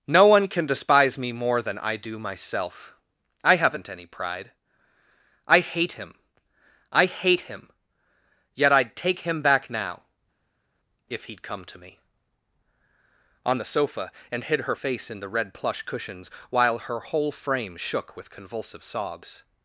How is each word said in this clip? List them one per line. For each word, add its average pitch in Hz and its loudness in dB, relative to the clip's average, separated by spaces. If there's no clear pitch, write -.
No 175 8
one 202 8
can 175 -2
despise 139 4
me 123 -4
more 120 0
than 107 -4
I 110 -4
do 110 -8
myself. 98 -6
I 175 6
haven't 160 0
any 90 -12
pride. 90 -8
I 170 8
hate 170 -2
him 95 -12
I 160 6
hate 180 0
him; - -16
yet 139 4
I'd 131 2
take 180 -2
him 160 -2
back 139 2
now, 104 -6
if 117 -8
he'd 104 -16
come 98 -10
to - -18
me." 90 -20
on 127 2
the 107 -6
sofa 120 -2
and 120 -6
hid 147 -2
her 120 -2
face 127 -4
in 104 -10
the 98 -10
red 107 -4
plush - -6
cushions, 92 -10
while 120 4
her 117 -6
whole 151 -2
frame 123 -4
shook - -6
with 90 -16
convulsive 101 -12
sobs. 90 -8